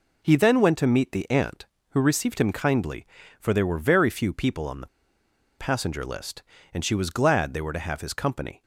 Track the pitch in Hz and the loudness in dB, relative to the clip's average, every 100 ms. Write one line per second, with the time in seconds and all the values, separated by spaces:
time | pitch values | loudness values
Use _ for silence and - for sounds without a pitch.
0 | _ _ - 151 214 254 196 160 135 123 | _ _ 2 4 6 6 4 4 4 4
1 | 127 95 - 135 62 - - _ _ 139 | 2 -4 0 0 0 -6 -20 _ _ 2
2 | 135 147 135 - 113 - 147 131 80 64 | 2 0 -4 0 -2 0 0 0 -2 -8
3 | - - - _ - 101 92 82 80 185 | -14 -20 -20 _ -2 0 2 0 2 4
4 | 139 - 107 - 131 82 73 65 64 _ | 2 0 -4 -2 -4 -4 -10 -10 -16 _
5 | _ _ _ _ _ _ - 131 87 73 | _ _ _ _ _ _ -4 -2 -2 -6
6 | 64 53 - - _ - _ 87 - 104 | -8 -10 -12 -16 _ -20 _ -8 -2 -2
7 | 90 - 147 131 73 78 78 80 82 76 | -2 0 2 2 -2 -4 -6 -6 -6 -8
8 | 78 - 139 127 65 - | -8 -6 -6 -4 -10 -10